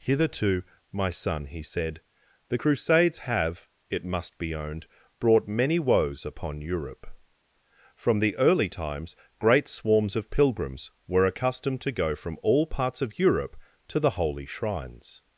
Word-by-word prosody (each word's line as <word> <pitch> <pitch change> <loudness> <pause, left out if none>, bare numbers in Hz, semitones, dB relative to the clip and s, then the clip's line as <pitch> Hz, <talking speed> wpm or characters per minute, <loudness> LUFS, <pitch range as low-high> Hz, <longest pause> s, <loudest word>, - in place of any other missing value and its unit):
"Hitherto, 115 - +1 0.3
my 95 -2 -1
son," 80 -3 -3
he 80 +4 -10
said, 80 +1 -4 0.5
"the 125 - 0
Crusades 160 +5 +4
have, 85 -9 -1 0.2
it - - -3
must 90 -1 -5
be 80 -2 -4
owned, 75 +1 -8 0.3
brought 110 -2 +5
many 125 +10 +2
woes 125 - +2
upon 75 -2 -7
Europe. 85 -1 -7 0.8
From 115 -3 +1
the 105 -2 +2
early 130 - +5
times 80 -2 -7 0.2
great - - +5
swarms 110 -2 +2
of 110 - -4
pilgrims 115 - 0 0.2
were 95 +1 +5
accustomed 130 +5 -2
to 140 - -2
go 80 - -1
from - - -9
all 150 +3 +4
parts 130 -4 -3
of 120 -6 -4
Europe - - +2 0.3
to - - 0
the - - +3
holy 70 -2 -3
shrines. 70 - -7
100 Hz, 150 wpm, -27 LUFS, 80-125 Hz, 0.8 s, brought